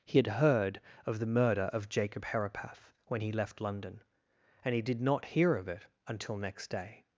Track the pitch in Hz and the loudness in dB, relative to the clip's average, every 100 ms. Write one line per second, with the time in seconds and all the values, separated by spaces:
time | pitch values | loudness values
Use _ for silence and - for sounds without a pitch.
0 | - 143 117 104 151 120 98 98 - - | 6 4 4 4 4 6 2 -2 -16 -10
1 | - 110 113 117 123 101 95 113 104 - | -6 -4 0 4 4 2 0 -4 -2 -2
2 | 107 - - 117 101 - - - - _ | -2 -4 -4 -4 -4 -6 -12 -16 -20 _
3 | _ 117 107 110 104 - 104 101 95 101 | _ -4 -2 -2 -4 -4 -6 -4 -8 -14
4 | _ _ _ _ _ _ 131 117 113 117 | _ _ _ _ _ _ -2 0 0 0
5 | 131 139 - 156 175 117 92 87 - _ | 2 0 0 2 2 2 -2 -8 -10 _
6 | - 110 - 104 98 - - 104 92 - | -10 -8 -6 -4 -6 -8 -8 -8 -8 -16
7 | _ | _